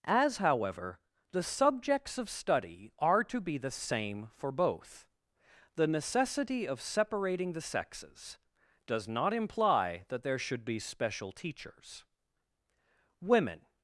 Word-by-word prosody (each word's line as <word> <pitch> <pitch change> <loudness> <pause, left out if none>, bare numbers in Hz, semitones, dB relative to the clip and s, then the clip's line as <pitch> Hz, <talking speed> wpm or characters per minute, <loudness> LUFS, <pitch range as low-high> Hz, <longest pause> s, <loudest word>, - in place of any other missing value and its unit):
As, 250 - +4
however, 95 - +1 0.3
the 180 -1 0
subjects 275 +3 +2
of 245 -5 -4
study 90 +6 -1
are 175 +9 +6
to 250 0 -4
be 170 -9 -3
the 135 0 -5
same 105 -2 -3
for 140 - -5
both, 175 +7 -1 0.7
the 160 -1 +4
necessity 250 - +1
of 135 -3 -4
separating 195 -4 0
the 165 - -6
sexes - - -7 0.5
does 110 -1 -2
not 120 - +1
imply 210 - +2
that 125 -2 -5
there 130 -1 -1
should 120 -2 -4
be 110 -1 -3
special 105 -2 -4
teachers 165 - -11 1.2
women. 235 +5 +3
160 Hz, 125 wpm, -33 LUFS, -, 1.2 s, are